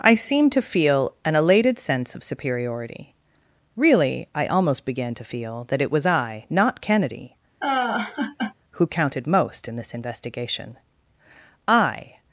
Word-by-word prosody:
I 225 +1 +9
seemed 285 +5 +3
to 265 - +3
feel 145 -10 +2
an 155 -1 +1
elated 205 +11 +5
sense 125 - -3
of - - -12
superiority 120 -3 -5 0.6
really 255 - +4
I 150 0 0
almost 150 -7 +1
began 125 -2 -4
to 120 - -12
feel 115 0 -9
that 135 +3 -1
it 140 - -1
was 155 +1 +1
I, 115 -11 0
not 195 +5 +2
Kennedy, 215 -1 -1 1.4
who 170 - +2
counted 145 -5 -2
most 190 -5 +1
in 115 - -9
this 120 - -7
investigation. 120 0 -6 0.9
I - - +2
140 Hz, 135 wpm, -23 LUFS, 120-185 Hz, 1.4 s, I